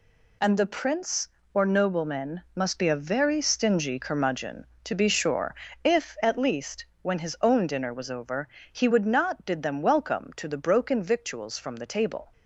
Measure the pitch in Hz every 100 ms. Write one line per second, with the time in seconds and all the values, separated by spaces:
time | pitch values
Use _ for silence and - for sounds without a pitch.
0 | _ _ _ _ 202 202 202 - 262 320
1 | 370 - - _ _ 202 196 196 202 175
2 | 156 139 135 175 - - 185 - 175 147
3 | 147 226 294 302 277 - 226 185 147 127
4 | - 147 135 127 110 58 - - - 185
5 | 208 - 170 104 - - - - 302 339
6 | - - 226 254 262 147 - - - _
7 | 180 180 165 - 226 254 170 139 127 120
8 | 127 123 117 127 147 - - - 247 233
9 | 208 247 359 - - 165 151 143 175 294
10 | - 113 - - 160 143 165 220 - 247
11 | 175 233 - 120 110 - 139 117 123 208
12 | 214 - - _